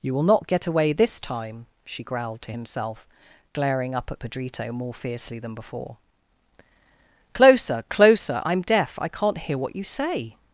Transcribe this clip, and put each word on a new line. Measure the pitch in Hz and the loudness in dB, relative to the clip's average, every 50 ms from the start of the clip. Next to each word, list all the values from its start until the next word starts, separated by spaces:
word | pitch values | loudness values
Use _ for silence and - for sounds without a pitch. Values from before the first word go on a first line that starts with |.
"You | - 135 127 | -4 -2 -2
will | 139 156 | 0 4
not | 180 220 - - | 4 4 4 2
get | - 180 175 - | 0 -2 0 0
away | 175 160 160 156 151 151 | 0 2 2 2 2 4
this | - 226 240 - - | 4 4 4 4 -2
time!" | - - 127 117 113 110 110 117 117 _ _ _ _ | -2 -4 -8 -8 -8 -10 -12 -14 -16 _ _ _ _
she | - - - 117 | -12 -12 -12 -8
growled | - 127 120 120 113 113 117 - | -6 -6 -4 -4 -6 -8 -10 -10
to | - | -10
himself, | 110 120 117 - - 127 110 113 110 - - _ _ _ - - - _ _ _ _ | -8 -6 -4 -2 -2 -2 -2 -6 -8 -10 -16 _ _ _ -20 -20 -20 _ _ _ _
glaring | 147 143 139 135 131 127 127 131 | -2 0 0 0 0 -2 -2 -4
up | 123 - - | -4 -4 -6
at | 135 - | -10 -8
Pedrito | - 113 - 131 131 127 - - 110 120 | -8 -8 -6 -6 -6 -6 -6 -6 -6 -6
more | 120 123 123 123 | -6 -6 -6 -8
fiercely | 117 - - 127 120 117 - - 120 113 | -8 -8 -6 -6 -4 -4 -4 -4 -4 -8
than | 117 113 110 | -10 -10 -12
before. | 107 107 - - 123 127 - 117 _ _ _ _ _ _ _ _ _ _ _ _ - _ _ _ _ _ _ _ _ _ _ _ _ _ _ | -12 -14 -12 -10 -10 -10 -10 -14 _ _ _ _ _ _ _ _ _ _ _ _ -20 _ _ _ _ _ _ _ _ _ _ _ _ _ _
"Closer! | _ - 254 269 262 240 - - 127 113 - _ | _ 8 10 10 10 8 2 -2 -4 -4 -4 _
Closer! | - - 208 214 226 214 - - 127 117 | 4 6 8 8 8 6 2 -2 -4 -4
I'm | - - 180 185 | -2 -2 -2 -2
deaf! | 180 - 220 208 160 - - - | 0 2 2 2 2 0 -4 -6
I | - 165 | -6 -6
can't | - - 208 214 - 165 | -4 0 0 0 0 -2
hear | - - 147 | -4 -4 -4
what | 131 131 - - | -4 -4 -6 -6
you | 185 | -6
say!" | 196 - - - 277 330 359 156 113 110 - _ _ _ | -4 -4 -2 -2 -2 -2 -2 -4 -6 -8 -14 _ _ _